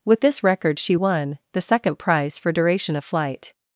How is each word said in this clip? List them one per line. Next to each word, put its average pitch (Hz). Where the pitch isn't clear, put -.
(With 220
this 277
record 175
she -
won 165
the 185
second 208
prize 151
for 170
duration 170
of 143
flight.) 147